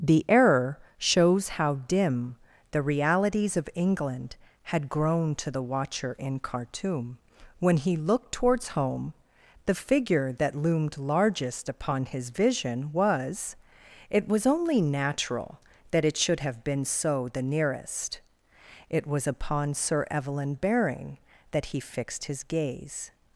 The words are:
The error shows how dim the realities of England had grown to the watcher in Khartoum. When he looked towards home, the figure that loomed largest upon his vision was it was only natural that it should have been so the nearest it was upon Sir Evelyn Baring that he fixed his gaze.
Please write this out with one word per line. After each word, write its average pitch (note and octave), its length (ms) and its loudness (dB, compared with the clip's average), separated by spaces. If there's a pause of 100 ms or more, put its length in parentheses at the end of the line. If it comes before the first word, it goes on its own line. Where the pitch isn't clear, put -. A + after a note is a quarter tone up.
The D#3+ 240 6
error D3+ 520 6 (180)
shows F3+ 520 4
how D3 260 0 (120)
dim B2+ 480 0 (360)
the D3+ 100 0
realities F#3 720 2
of E3+ 200 -2
England D3 600 -2 (280)
had D3 260 -2
grown D#3 460 2
to - 160 -6
the C3 100 -4
watcher C3 560 -4
in C3+ 220 -4
Khartoum. B2 800 -6 (400)
When F3 180 4
he E3 180 2
looked E3 360 0
towards - 480 0
home, C3 360 -2 (540)
the G3 80 2
figure F#3 640 2
that D3 160 0
loomed D#3 440 0
largest C#3+ 720 0
upon C3+ 360 -2
his B2 240 -6
vision D3 640 0
was E3+ 640 0 (520)
it G#3 200 0
was G#3 180 2
only D#4 340 2
natural C#3 800 -2 (300)
that D#3+ 140 2
it D3+ 120 2
should - 240 0
have B2+ 220 -6
been C#3 220 -2
so C3+ 480 -2
the C3 100 -4
nearest - 800 -2 (680)
it D3+ 180 -2
was C#3+ 200 -2
upon D3 480 -2
Sir - 360 0
Evelyn C#3 440 -4
Baring D3 640 -2 (340)
that D3+ 140 0
he C#3 140 -4
fixed - 440 -8
his C#3 180 -6
gaze. C#3+ 680 -6 (240)